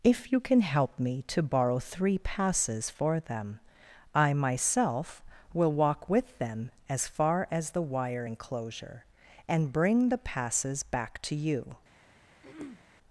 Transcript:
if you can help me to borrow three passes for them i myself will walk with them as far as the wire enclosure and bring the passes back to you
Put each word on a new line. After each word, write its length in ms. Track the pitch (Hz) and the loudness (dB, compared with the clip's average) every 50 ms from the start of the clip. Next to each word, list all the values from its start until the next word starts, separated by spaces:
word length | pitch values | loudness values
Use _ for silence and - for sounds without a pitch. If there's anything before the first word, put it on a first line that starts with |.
| - | 6
if 280 | 247 240 - - - | 4 4 4 0 -2
you 80 | 262 254 | -2 -2
can 220 | - - 262 247 | 2 6 4 6
help 380 | 208 160 135 147 135 - - - | 6 4 2 2 2 0 0 -4
me 240 | 127 123 123 131 - | -2 -2 -2 -4 -8
to 160 | - - 175 160 | -2 -2 0 0
borrow 340 | 139 - 131 127 123 123 | 2 2 2 2 2 2
three 400 | 131 - - - 175 185 196 196 | 0 -2 -6 -4 0 0 0 0
passes 720 | 185 - - - - 190 190 180 - - - 110 110 110 - | 0 -2 -4 -2 0 0 0 2 0 0 -2 -2 -4 -6 -8
for 300 | - - 147 156 160 160 | -4 -2 0 0 0 0
them 400 | 160 - 117 110 104 104 107 - - - _ - - - - - - - - | -2 -4 -6 -6 -6 -8 -10 -12 -16 -20 _ -20 -20 -20 -20 -20 -20 -2 2
i 180 | 147 151 143 143 | 2 4 4 4
myself 880 | 143 139 131 127 127 - - - 247 247 160 117 127 160 - - - - - - - - - - | 2 2 0 0 0 0 0 2 2 0 0 0 -4 -6 -8 -12 -18 -20 -20 -20 -20 -20 -6 0
will 180 | 170 170 160 | 2 2 2
walk 380 | 147 147 151 147 147 - - - | 4 4 2 2 2 -2 -2 0
with 300 | 185 247 254 - - - | 0 0 0 -2 -8 -6
them 320 | 127 113 110 110 117 127 - - - - | -6 -6 -4 -6 -8 -8 -10 -18 -8 -6
as 180 | 139 127 - | -4 -4 -4
far 400 | - - - 151 156 170 180 - - | -6 0 0 2 2 2 0 0 -2
as 200 | 160 165 160 - | -2 -4 -4 -2
the 120 | - 180 170 | -4 -4 -4
wire 420 | 143 131 131 127 123 123 120 | -2 -2 -2 -2 -2 -4 -4
enclosure 840 | 120 117 113 - - - 131 120 113 113 110 - - - - 117 - _ _ _ - - - - - - | -6 -6 -8 -10 -8 -8 -6 -6 -6 -8 -10 -12 -14 -14 -16 -18 -20 _ _ _ -20 -20 -20 -18 -4 -2
and 240 | 165 160 160 139 | 0 0 0 2
bring 360 | 123 151 170 196 226 240 254 247 | 2 2 4 4 6 4 4 4
the 100 | 247 - | 2 0
passes 680 | - - - 135 123 117 - - - 135 139 143 - | -4 -6 -4 -4 -4 -2 -2 -2 -2 -2 -4 -6 -6
back 360 | - - 123 113 - - - | -4 -4 -4 -4 -6 -10 -12
to 120 | - - 151 | -6 -6 -4
you 440 | 147 151 156 147 120 - - - - _ - - - - - - - - - - - - 269 285 320 302 277 226 175 - - - - _ - | -2 0 0 0 -2 -2 -8 -16 -20 _ -20 -20 -20 -20 -20 -20 -20 -20 -20 -20 -20 -20 -20 -16 -14 -14 -14 -16 -20 -20 -20 -20 -20 _ -20